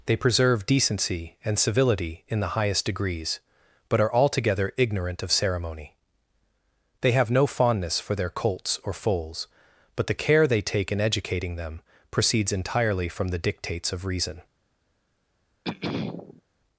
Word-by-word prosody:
They 115 - +3
preserve 125 -2 +3
decency 95 -10 +1
and 105 -1 0
civility 105 -9 +2
in 110 - -2
the 100 - -3
highest 100 -6 +1
degrees, 90 -6 -3 0.5
but 115 - +2
are 110 +2 +2
altogether 120 -7 +2
ignorant 95 -8 -1
of 90 - -6
ceremony. 85 -6 0 1.1
They 130 - +4
have 125 -1 +3
no 130 +4 +4
fondness 105 -12 +1
for 105 - -4
their 90 -3 -3
colts 95 +2 -2
or - - -5
foals, 80 -1 -3 0.5
but - - -2
the - - +1
care 155 +1 +5
they 115 -6 +2
take 100 -2 -2
in 100 0 -1
educating 95 -5 -1
them 80 -1 -10 0.3
proceeds 105 -4 +3
entirely 100 -2 -1
from 95 +3 -4
the 90 -1 -3
dictates 85 +2 -3
of 95 0 -7
reason. 90 -2 -3
100 Hz, 140 wpm, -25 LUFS, 90-115 Hz, 1.1 s, care